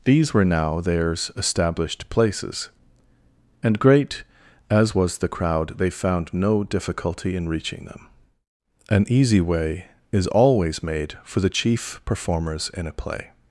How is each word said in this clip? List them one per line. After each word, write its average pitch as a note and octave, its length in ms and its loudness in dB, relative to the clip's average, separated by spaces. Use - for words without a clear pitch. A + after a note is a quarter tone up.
These D3 300 4
were G2+ 120 4
now D#2+ 360 0
theirs E2 560 -2
established E2+ 720 -4
places, - 600 -2
and A2 180 0
great C#3 440 4
as G#2+ 240 4
was F#2 220 2
the F2+ 100 -2
crowd, D#2+ 500 -2
they F#2 120 0
found F2 440 -2
no G#2 300 0
difficulty F2+ 720 -4
in E2+ 140 -4
reaching - 360 -6
them. - 220 -18
An G2+ 200 4
easy A#2+ 320 4
way E2 460 -2
is F#2+ 140 2
always G#2+ 540 4
made D#2 440 -6
for - 160 -2
the F#2 80 2
chief - 560 -2
performers D#2+ 680 -4
in E2+ 140 -6
a D#2 60 -10
play. - 380 -10